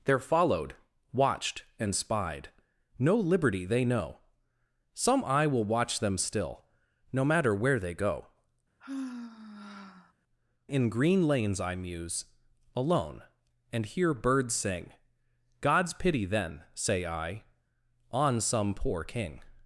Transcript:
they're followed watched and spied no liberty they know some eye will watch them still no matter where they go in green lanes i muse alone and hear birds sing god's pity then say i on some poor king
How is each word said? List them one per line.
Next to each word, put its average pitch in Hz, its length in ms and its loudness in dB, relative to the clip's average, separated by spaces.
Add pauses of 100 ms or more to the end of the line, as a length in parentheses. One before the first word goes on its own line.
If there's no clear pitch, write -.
they're 135 140 4
followed 127 560 2 (380)
watched 127 500 0 (140)
and 101 180 -2
spied 85 540 -4 (480)
no 151 180 4
liberty 160 500 2
they 120 200 2
know 113 320 -2 (800)
some 262 280 2
eye 143 220 2
will 131 180 2
watch 113 360 0
them 98 180 0
still 85 480 -4 (480)
no 131 100 0
matter 147 300 2
where 120 260 2
they 87 140 -4
go 85 340 -2 (2500)
in 131 240 2
green 160 380 4
lanes 107 320 2
i 90 160 -2
muse 85 500 -6 (500)
alone 123 480 0 (480)
and 113 140 -2
hear 170 280 0
birds 123 420 2
sing 90 380 -4 (680)
god's 165 340 2
pity 143 320 0
then 90 380 -4 (100)
say 90 320 -2
i 82 380 -6 (680)
on 123 320 2
some 104 320 0
poor 90 300 -2
king 80 400 -8 (220)